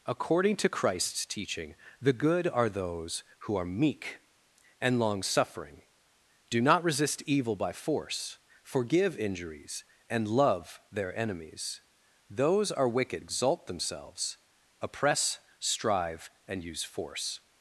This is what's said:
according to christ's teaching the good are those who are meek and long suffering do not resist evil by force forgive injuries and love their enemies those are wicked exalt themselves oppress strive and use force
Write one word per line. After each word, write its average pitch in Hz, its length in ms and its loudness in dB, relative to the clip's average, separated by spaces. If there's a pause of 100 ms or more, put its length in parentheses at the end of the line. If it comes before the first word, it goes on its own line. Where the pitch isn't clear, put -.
according 185 500 2
to 190 120 2
christ's - 580 0
teaching 85 480 -6 (260)
the 131 120 4
good 165 340 2
are 120 220 4
those 87 540 -4 (180)
who 104 140 -2
are 90 100 0
meek 104 540 0 (600)
and 127 180 4
long 104 240 2
suffering 80 640 -2 (680)
do 117 100 2
not 156 240 6
resist 151 440 0
evil 127 280 2
by 92 160 -2
force - 680 -4 (240)
forgive 139 560 2
injuries 87 680 -6 (240)
and 113 180 0
love 110 520 2 (120)
their 95 240 -4
enemies 95 680 -6 (460)
those 160 440 2
are 131 180 2
wicked 113 360 -2
exalt 123 480 0
themselves - 720 -8 (420)
oppress - 600 0 (180)
strive 87 720 -2 (160)
and 95 160 -6
use 82 200 -8
force - 580 -8 (200)